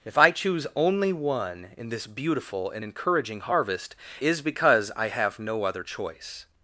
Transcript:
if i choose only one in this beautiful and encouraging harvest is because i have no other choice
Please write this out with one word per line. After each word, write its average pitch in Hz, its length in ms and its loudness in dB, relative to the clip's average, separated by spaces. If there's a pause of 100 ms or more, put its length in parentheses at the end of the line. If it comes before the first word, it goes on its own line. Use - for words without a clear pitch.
if 110 140 -2
i 156 140 10
choose 170 340 -2 (100)
only 190 380 2
one 107 640 -4
in 117 120 -10
this 113 180 -6
beautiful 110 640 -2
and 107 140 -8
encouraging 107 580 -2
harvest 117 560 -2 (220)
is 156 240 2
because 139 540 4
i 110 120 -2
have 107 320 -2
no 110 240 -2
other 95 200 -2
choice - 640 -10 (180)